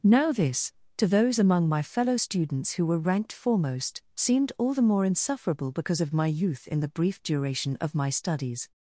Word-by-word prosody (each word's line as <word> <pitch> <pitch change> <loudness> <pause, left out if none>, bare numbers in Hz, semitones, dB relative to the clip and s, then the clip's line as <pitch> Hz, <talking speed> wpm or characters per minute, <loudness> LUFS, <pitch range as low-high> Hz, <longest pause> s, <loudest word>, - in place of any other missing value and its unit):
Now 255 +10 +6
this, 150 - 0 0.3
to 220 - +3
those 220 +6 +3
among 180 -6 +4
my 155 -1 +1
fellow 245 - 0
students 160 - -1
who 175 - 0
were 165 0 +1
ranked 185 +6 -1
foremost, 150 - -2
seemed 260 +1 +2
all 250 +3 0
the 270 - -1
more 210 -4 +4
insufferable 180 - -1
because 170 +4 -2
of 165 -3 -2
my 155 0 +2
youth 160 -2 -2
in 155 - -1
the 150 - -1
brief 170 +6 -2
duration 140 -3 -2
of 165 -1 -4
my 140 -2 0
studies. 135 -5 -3
170 Hz, 190 wpm, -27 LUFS, 150-215 Hz, 0.3 s, Now